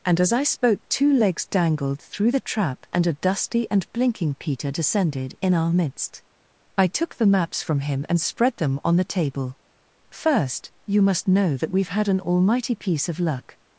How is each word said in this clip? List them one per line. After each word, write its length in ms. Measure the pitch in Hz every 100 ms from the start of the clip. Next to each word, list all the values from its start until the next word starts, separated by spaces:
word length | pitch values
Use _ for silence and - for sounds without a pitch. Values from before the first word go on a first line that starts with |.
And 160 | - 170
as 140 | 180
I 100 | 240
spoke 360 | 294 - 247 208 _
two 240 | - 285
legs 320 | 269 208 170
dangled 560 | - 190 170 151 139 139
through 300 | - - 214
the 100 | 254
trap 460 | - 220 160 127 -
and 120 | 175 170
a 80 |
dusty 560 | 147 185 196 - 233 233
and 220 | 202 -
blinking 440 | 233 254 220 160 139
Peter 360 | - 139 139
descended 640 | 143 151 208 175 135 131 -
in 120 | 185
our 180 | 175 165
midst. 520 | 175 156 - - - _ _ _ _ _ -
I 100 | 185
took 280 | - 330 -
the 100 | 208
maps 360 | 196 170 -
from 180 | - 143
him 260 | 143 139 -
and 120 | 170
spread 360 | - - 247 -
them 240 | 143 139
on 120 | 170 170
the 80 |
table. 540 | 185 190 147 139 127 131 _ _ _ _ _
"First, 640 | - 320 254 131 - - _ -
you 160 | 208
must 260 | 202 180 -
know 300 | 190 185 135
that 120 | 156
we've 200 | 190 190
had 180 | 196 208
an 140 | 190
almighty 520 | 175 180 190 247 - 233
piece 340 | 202 156 -
of 100 | 160
luck. 400 | 170 127 - - _